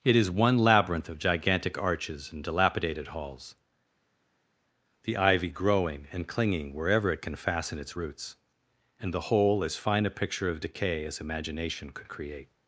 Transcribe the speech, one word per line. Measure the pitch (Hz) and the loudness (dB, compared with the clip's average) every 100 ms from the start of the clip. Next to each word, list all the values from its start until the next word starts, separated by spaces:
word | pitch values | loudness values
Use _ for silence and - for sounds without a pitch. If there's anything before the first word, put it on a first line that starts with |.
It | 131 | 6
is | 117 95 | 6 4
one | 90 117 123 | 4 4 6
labyrinth | 113 107 85 85 - | 8 8 6 -2 -4
of | 80 | -2
gigantic | 92 85 95 92 92 - | 0 2 2 2 0 -2
arches | 92 82 - 73 73 | -2 -2 -4 -10 -10
and | 78 | -8
dilapidated | 73 82 95 - 85 76 73 | -4 2 2 2 -4 -4 -8
halls, | 82 71 65 - _ _ _ _ _ _ _ _ _ _ _ _ _ _ _ | -8 -10 -12 -18 _ _ _ _ _ _ _ _ _ _ _ _ _ _ _
the | - 110 | -6 2
ivy | 95 92 87 | 4 4 0
growing | 73 95 101 87 71 69 | -2 2 2 0 -4 -8
and | 92 85 | -8 -4
clinging | - 110 87 71 | 0 0 0 -4
wherever | 71 82 107 101 | -4 2 2 2
it | 80 | -2
can | - 73 | -6 -4
fasten | - 85 80 78 | -4 -4 -6 -8
its | 71 87 | -8 -8
roots, | 80 - - - _ _ _ _ _ _ | -8 -8 -16 -16 _ _ _ _ _ _
and | 95 | -4
the | 85 - | -4 2
whole | 110 101 104 | 4 4 4
as | 85 | 0
fine | - 107 104 | -2 0 2
a | 101 | 0
picture | - 98 - 92 | -2 -6 -2 -4
of | 80 | -4
decay | 82 - 95 80 | -8 -4 -2 -2
as | 78 - | -4 -8
imagination | 78 80 78 78 82 - 71 | -6 -6 -6 -6 -6 -6 -12
could | - - | -16 -14
create. | - 73 71 69 _ | -12 -10 -12 -16 _